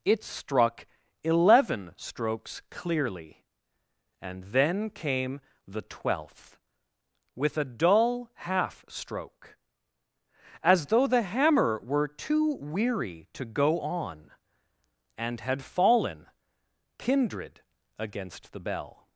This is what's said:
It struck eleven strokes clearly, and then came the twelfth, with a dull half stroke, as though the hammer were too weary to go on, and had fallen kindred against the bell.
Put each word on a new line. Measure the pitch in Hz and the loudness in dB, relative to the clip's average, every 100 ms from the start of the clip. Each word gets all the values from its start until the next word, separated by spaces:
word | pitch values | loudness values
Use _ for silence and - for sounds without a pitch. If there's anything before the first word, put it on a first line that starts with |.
It | 185 214 | 2 0
struck | - - - 135 117 - - _ _ _ | -2 -14 0 4 4 2 -20 _ _ _
eleven | 160 170 175 240 240 113 90 | 0 4 8 8 6 -4 -4
strokes | - - - 113 110 - - _ | -12 -14 -4 -2 -2 -8 -16 _
clearly, | - 175 165 131 92 80 - _ _ _ _ _ _ _ _ | -8 -2 0 0 -4 -10 -20 _ _ _ _ _ _ _ _
and | 92 92 | -10 -8
then | 92 123 147 190 214 | 0 2 2 0 -6
came | - 151 131 131 139 _ _ - | -6 -4 -4 -4 -8 _ _ -10
the | 104 | -10
twelfth, | - - 131 85 76 - - _ _ _ _ _ _ _ _ | -10 -6 -2 -2 -4 -20 -20 _ _ _ _ _ _ _ _
with | - 147 | -4 -2
a | 156 | -2
dull | 139 117 165 208 240 247 240 | -6 0 4 4 4 -2 -10
half | - - 190 127 - - | -14 -4 -2 -2 -8 -16
stroke, | - - 104 80 _ - _ _ _ _ _ _ _ _ _ - - | -14 -8 -8 -8 _ -20 _ _ _ _ _ _ _ _ _ -20 -2
as | 160 185 147 | 4 4 4
though | 226 | 2
the | 269 240 | 4 2
hammer | 185 214 302 285 135 110 | 0 2 4 4 2 0
were | 113 147 147 | -2 0 0
too | - - 302 311 | -4 -2 0 0
weary | 285 147 165 240 226 107 85 78 | -2 -4 -2 -2 -2 -4 -8 -16
to | - | -10
go | 117 110 147 170 | -6 0 2 2
on, | 151 175 107 78 - _ _ _ _ _ _ _ _ - | -4 -4 -6 -8 -18 _ _ _ _ _ _ _ _ -8
and | 117 120 | -6 -4
had | 123 135 | -4 -4
fallen | - - 196 240 120 78 78 _ _ _ _ _ _ - | -4 2 4 4 0 -6 -18 _ _ _ _ _ _ -6
kindred | - 277 233 104 80 - _ _ _ - | 0 0 0 -4 -10 -14 _ _ _ -10
against | 110 101 95 - - | -8 -6 -8 -12 -14
the | 101 | -10
bell. | 92 90 73 - _ | -6 -6 -8 -16 _